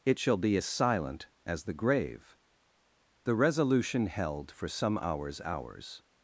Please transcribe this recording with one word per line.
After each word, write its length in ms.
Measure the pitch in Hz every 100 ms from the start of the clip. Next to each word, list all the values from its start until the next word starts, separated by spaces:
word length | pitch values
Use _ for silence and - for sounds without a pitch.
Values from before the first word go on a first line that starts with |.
It 140 | - 131
shall 200 | - 104
be 200 | 107 95
as 80 |
silent 640 | - - 123 107 69 76 - _ -
as 180 | 82
the 100 | -
grave." 640 | 76 113 139 71 57 - _ _ _ _ _ _ _ _ _ 123
The 80 |
resolution 720 | 113 147 156 139 131 113 123 104
held 440 | 104 82 73 71
for 200 | - 78
some 280 | - 110 107
hours 420 | 85 76 71 71
hours. 600 | 80 82 60 50 - - _ _